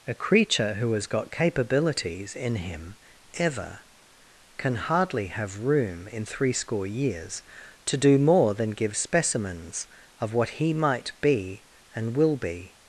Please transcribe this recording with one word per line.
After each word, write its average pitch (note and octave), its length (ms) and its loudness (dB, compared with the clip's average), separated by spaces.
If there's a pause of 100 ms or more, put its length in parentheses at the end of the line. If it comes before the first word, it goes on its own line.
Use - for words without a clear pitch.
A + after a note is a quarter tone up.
A A#2+ 80 -4
creature D3 600 2
who A2+ 180 0
has G#2 120 0
got - 260 -4
capabilities C3 1040 0
in A#2+ 200 -2
him E2+ 400 -8 (400)
ever B2 460 -4 (760)
can C3 180 0
hardly D3 520 0
have G2 320 -6
room A2 480 0
in G#2+ 180 -6
threescore A#2 640 -2
years G#2 560 -4 (420)
to - 120 -2
do C#3 200 8
more C#3+ 380 6
than A2 160 -2
give G#2+ 260 -2
specimens F#2+ 920 -2 (300)
of A2 140 -4
what A#2 280 0
he D#3+ 120 2
might D3 480 0
be G#2 440 0 (300)
and A2+ 220 -4
will D3+ 220 4
be. F2+ 380 -8 (140)